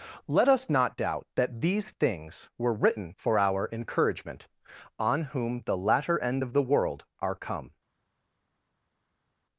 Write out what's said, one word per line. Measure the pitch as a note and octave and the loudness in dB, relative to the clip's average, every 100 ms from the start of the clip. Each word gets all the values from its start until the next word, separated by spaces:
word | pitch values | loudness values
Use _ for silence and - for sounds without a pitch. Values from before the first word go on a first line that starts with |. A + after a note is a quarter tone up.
| - - - | -16 -16 0
Let | D#3 B3+ | 2 4
us | C4 - | 4 4
not | C#3 B2 | 2 2
doubt | - G2 D#2 - | 0 -2 -2 -4
that | - B2+ A#2 | -2 -2 0
these | E3 G#3 G3 | 0 0 -4
things | - C3+ F2 D#2+ - - - | 0 0 0 -8 -16 -20 -2
were | A#2+ | -2
written | G#2+ G3 A3+ F2 - | 2 0 0 -8 -4
for | B2 A2 | 0 2
our | G2 F#2+ G#2 | 2 0 -4
encouragement, | A2+ A#2 - C3+ F#2 - C2+ - _ - - - - | -6 -4 0 0 0 -8 -14 -16 _ -20 -20 -20 -2
on | A2 C#3+ | 0 0
whom | D3 C#3 A#2 B2 | -2 -2 -2 -4
the | A2+ F#2+ | -2 0
latter | G2 B2 D3 E3+ | 2 2 2 -2
end | B2 C3+ | 0 -2
of | C3 | 0
the | C3+ | 0
world | B2+ C3+ E2+ D2 - _ | 2 2 2 -4 -14 _
are | F#2+ | -4
come. | F#2+ - F2+ C2+ _ _ _ _ _ _ _ _ _ _ _ _ _ _ _ _ _ _ | -4 -6 -8 -8 _ _ _ _ _ _ _ _ _ _ _ _ _ _ _ _ _ _